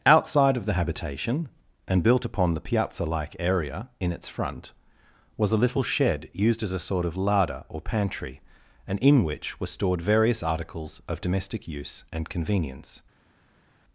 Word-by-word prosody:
Outside 140 -4 +7
of 115 - -5
the 105 - 0
habitation, 90 - -2 0.4
and 95 -1 +3
built 120 +5 +4
upon 90 -7 +1
the 80 - -3
piazza - - 0
like 80 -2 -3
area 90 - -1
in 90 -2 -1
its - - -6
front, - - -6 0.7
was 105 -1 +3
a 110 - +4
little 125 +4 +2
shed - - +1
used 115 +3 +1
as 100 - -1
a 95 - -2
sort 90 +1 +1
of 85 +1 -4
larder 95 -3 +1
or - - -9
pantry, 100 -10 -3 0.5
and 95 - -2
in 135 -5 +7
which 75 -1 -5
were - - -3
stored 90 -3 +1
various 110 +4 +3
articles 80 -1 -4
of - - -4
domestic 95 +3 -2
use 75 -3 -5
and 80 0 -5
convenience. 80 -6 -3
95 Hz, 165 wpm, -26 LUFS, 80-110 Hz, 0.7 s, Outside